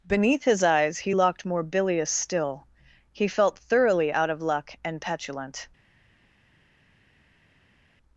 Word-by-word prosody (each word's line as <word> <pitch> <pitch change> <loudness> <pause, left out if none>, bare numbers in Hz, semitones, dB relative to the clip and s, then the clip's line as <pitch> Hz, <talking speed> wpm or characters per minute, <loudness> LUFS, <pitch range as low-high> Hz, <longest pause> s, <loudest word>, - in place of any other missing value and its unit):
Beneath 225 +10 +2
his 220 -7 +3
eyes 155 -1 +3
he 195 - -3
locked 185 -2 +2
more 175 -2 -2
bilious 170 -1 -1
still. 145 -6 -2 0.4
He 205 - -1
felt 200 0 +1
thoroughly 200 -11 +2
out 160 0 +1
of 160 0 -6
luck, 150 -2 -4
and 160 -2 -6
petulant. 140 -5 -8
170 Hz, 120 wpm, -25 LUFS, 155-195 Hz, 0.4 s, his